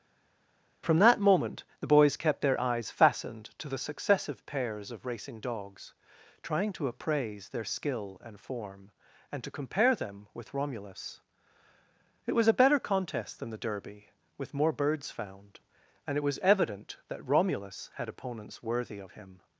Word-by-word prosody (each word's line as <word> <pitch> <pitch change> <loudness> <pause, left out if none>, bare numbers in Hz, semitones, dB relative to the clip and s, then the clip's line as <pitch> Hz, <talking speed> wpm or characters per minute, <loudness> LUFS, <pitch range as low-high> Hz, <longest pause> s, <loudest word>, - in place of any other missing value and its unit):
From 160 0 +4
that 230 +4 +9
moment 200 -3 +3 0.2
the - - -5
boys 150 -1 +7
kept 155 -1 0
their 135 -3 +2
eyes 120 -3 -1
fastened 110 0 +3
to 150 - -7
the 135 -1 -4
successive 150 0 0
pairs 115 -7 -4
of 120 +1 -11
racing 120 0 -7
dogs, 100 -5 -8 0.5
trying 195 +7 -1
to 145 -6 -3
appraise 120 -7 -4
their 115 - -4
skill 105 -5 -4
and 105 -3 -15
form 105 -5 -9 0.4
and - - -6
to - - -7
compare 215 - +3
them 100 - -8
with 120 +2 -11
Romulus. 120 -9 -6 1.1
It - - -1
was 230 -1 +4
a 225 - +5
better 275 +1 +7
contest 190 -3 -2
than 115 - -7
the 110 +1 -8
Derby, 105 -1 -6 0.3
with 135 - -8
more 150 +3 +2
birds 145 0 -1
found, 100 0 -11 0.4
and 145 - -3
it 145 - 0
was 145 -1 -1
evident 185 - +3
that - - -9
Romulus 100 -1 0
had - - -5
opponents 115 -4 -10
worthy 115 -2 -3
of 95 -2 -14
him. 95 -3 -17
125 Hz, 160 wpm, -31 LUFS, 105-150 Hz, 1.1 s, that